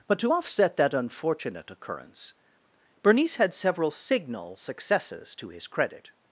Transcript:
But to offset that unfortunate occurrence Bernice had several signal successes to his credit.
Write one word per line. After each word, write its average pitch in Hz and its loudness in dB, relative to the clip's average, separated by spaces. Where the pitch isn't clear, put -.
But 196 2
to 240 2
offset 277 2
that 139 4
unfortunate 123 -4
occurrence - -10
Bernice 254 4
had 196 4
several 170 0
signal 117 -4
successes - -2
to 104 -12
his 85 -8
credit. - -4